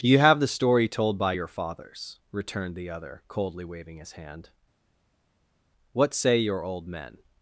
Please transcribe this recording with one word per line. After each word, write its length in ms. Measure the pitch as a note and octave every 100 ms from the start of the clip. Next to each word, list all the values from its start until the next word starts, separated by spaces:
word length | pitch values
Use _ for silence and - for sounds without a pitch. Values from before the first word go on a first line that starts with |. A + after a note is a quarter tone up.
"You 140 | A#2+ C3+
have 220 | D3+ D3+
the 80 | C3+
story 400 | - B2+ B2 A2+
told 320 | - A2 G2
by 160 | F#2+
your 160 | F#2 E2
fathers," 720 | - E2 E2 - - - - _
returned 440 | G2+ G2 G#2 F#2
the 120 | F2 F2
other, 360 | E2+ D2+ D2 _
coldly 380 | - F#2+ E2+
waving 320 | E2+ E2+ D#2+ D#2+
his 140 | D#2
hand. 400 | - D2+ D#2 - _ _ _ _ _ _ _ _ _ _ _ _ _ _
"What 220 | A#2 C#3+
say 240 | - C3 A#2+
your 260 | G#2+ F#2+
old 240 | F2 F2+ E2+
men? 320 | E2+ C2 - _ _